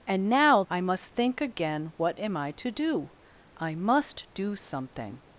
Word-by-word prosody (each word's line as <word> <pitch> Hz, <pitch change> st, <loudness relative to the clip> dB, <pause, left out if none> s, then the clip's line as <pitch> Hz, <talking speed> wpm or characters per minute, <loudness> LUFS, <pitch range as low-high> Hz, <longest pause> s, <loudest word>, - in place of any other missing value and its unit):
And 195 Hz, +1 st, +1 dB
now 275 Hz, -4 st, +8 dB
I 180 Hz, -, -1 dB
must 185 Hz, 0 st, -2 dB
think 250 Hz, +3 st, 0 dB
again, 160 Hz, -, -3 dB
what 170 Hz, +1 st, -1 dB
am 205 Hz, -3 st, -3 dB
I 145 Hz, 0 st, -3 dB
to 245 Hz, +10 st, -5 dB
do? 305 Hz, +6 st, -2 dB, 0.5 s
I 160 Hz, -1 st, -4 dB
must 245 Hz, -, +1 dB
do 200 Hz, +1 st, -4 dB
something." 130 Hz, -, -9 dB
195 Hz, 165 wpm, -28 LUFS, 160-245 Hz, 0.5 s, now